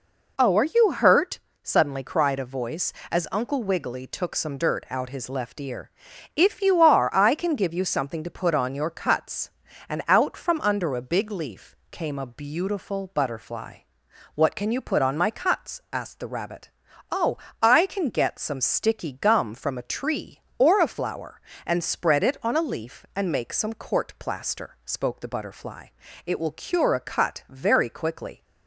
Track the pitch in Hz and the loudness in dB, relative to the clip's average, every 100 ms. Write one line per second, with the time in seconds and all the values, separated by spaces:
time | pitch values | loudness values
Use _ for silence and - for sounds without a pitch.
0 | _ _ _ - 240 180 294 466 427 240 | _ _ _ 0 2 4 2 4 4 6
1 | 214 202 381 - _ _ - 185 147 139 | 6 6 4 -10 _ _ 0 2 2 -2
2 | 135 165 143 135 127 135 120 160 - - | -2 2 2 0 -4 -4 -4 -4 -6 -8
3 | - 175 160 202 240 277 196 180 131 127 | -4 -4 -2 -4 -2 -2 0 -2 -2 -8
4 | 131 - 175 - 151 139 165 110 - 131 | -10 -6 -4 -4 -4 0 0 0 -4 -6
5 | 127 135 - 135 120 - 139 113 78 _ | -4 -8 -6 -6 -6 -8 -8 -8 -10 _
6 | - - - - 381 - 392 359 330 202 | -20 -20 -10 2 2 4 2 6 6 6
7 | 123 190 208 302 349 262 180 170 185 170 | 4 4 4 2 -2 0 -2 -2 -2 -2
8 | 139 160 156 - 180 151 127 139 156 - | -4 -6 -8 -2 0 2 0 -2 -4 -4
9 | 262 131 - - - _ _ - - 156 | 0 0 -2 -12 -12 _ _ -20 -8 -6
10 | - 190 285 - - 330 208 202 170 123 | 4 4 4 -2 -2 0 0 0 -2 -4
11 | 127 175 214 196 143 95 - _ _ - | 0 -2 0 -6 -6 -8 -20 _ _ -8
12 | 156 143 131 - 143 156 190 202 - 196 | -6 -4 -8 -10 -8 -4 -4 -4 -4 -8
13 | 190 - 127 113 - 117 110 - _ _ | -2 0 0 -2 -8 -10 -10 -16 _ _
14 | _ - - - 156 - 208 247 - 170 | _ -20 -14 2 2 2 -2 -2 0 0
15 | 135 147 190 - 370 - - - _ 131 | 2 0 -2 -2 -4 -4 -6 -16 _ -8
16 | 117 - 117 120 107 104 - _ _ - | -8 -10 -8 -6 -8 -12 -18 _ _ -20
17 | _ 381 302 165 - _ 226 269 381 - | _ -2 -2 -2 -14 _ 4 4 4 -2
18 | 294 160 135 - - 135 - - 220 220 | -2 0 0 -2 -8 -4 -2 0 0 -2
19 | 156 131 202 220 117 110 147 127 - - | -6 -2 2 2 0 -4 -6 -6 -8 -6
20 | 285 269 - 143 _ _ 277 403 320 - | -4 -4 -6 -20 _ _ 4 6 2 0
21 | 120 87 85 - - - - 175 - - | -4 -4 -12 -16 -20 -12 -2 -2 -2 0
22 | 170 147 202 - 226 285 320 143 113 - | 2 4 2 0 -2 0 -2 -6 -8 -16
23 | - - 190 139 117 - 214 - - 185 | -10 -4 0 -2 -2 -4 -6 -6 -2 -2
24 | - - - 95 - - 80 _ - - | -2 -8 -6 -6 -6 -10 -12 _ -12 -4
25 | 131 - 120 117 104 - 120 82 71 _ | -4 -4 -8 -6 -8 -10 -12 -12 -18 _
26 | - - - 175 160 - - 349 254 127 | -20 -14 -6 -4 -4 -6 -4 0 2 0
27 | - - 120 - - 131 170 240 123 - | -2 -2 -2 -4 -18 -4 2 2 0 -4
28 | 160 - 101 - _ _ | -6 -4 -12 -12 _ _